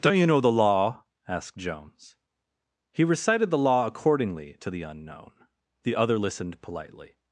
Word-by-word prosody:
"Don't 195 - +5
you 180 - +6
know 155 -4 +5
the 125 -2 +5
law?" 105 0 +2 0.2
asked - - -8
Jones. 80 -5 -11 0.8
He 160 - +2
recited 220 +6 +2
the 155 - +2
law 130 -3 +3
accordingly, 100 - -2
to - - -8
the 90 -2 -8
Unknown. 75 -1 -16 0.5
The 120 - -2
other 115 -1 +2
listened 90 -3 -6
politely. - - -14
115 Hz, 155 wpm, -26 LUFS, 90-145 Hz, 0.8 s, you